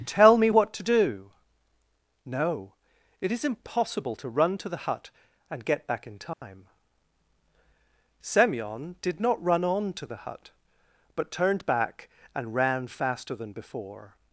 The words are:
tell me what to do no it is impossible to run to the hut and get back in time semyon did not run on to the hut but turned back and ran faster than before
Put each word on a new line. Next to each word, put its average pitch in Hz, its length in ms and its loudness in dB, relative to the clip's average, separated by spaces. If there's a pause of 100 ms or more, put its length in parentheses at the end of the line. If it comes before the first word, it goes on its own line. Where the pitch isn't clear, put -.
tell 220 320 10
me 226 120 6
what 214 280 4
to - 80 -12
do 160 440 0 (960)
no 127 480 -4 (480)
it 185 100 -2
is 233 120 -4
impossible 226 760 -4
to 131 120 -10
run 160 300 2
to 190 100 -10
the 170 160 -8
hut - 260 -6 (400)
and 120 140 -10
get 147 220 -2
back 117 200 -6
in 104 120 -16
time 95 460 -14 (1600)
semyon 143 800 0
did 175 180 -4
not 226 240 0
run 175 220 2
on 190 280 -2
to - 120 -10
the 117 180 -12
hut - 280 -12 (640)
but - 160 -6
turned 190 340 0
back 117 440 -2 (260)
and 117 200 -6
ran 131 320 2
faster 127 480 -4
than 107 180 -10
before 104 640 -12 (180)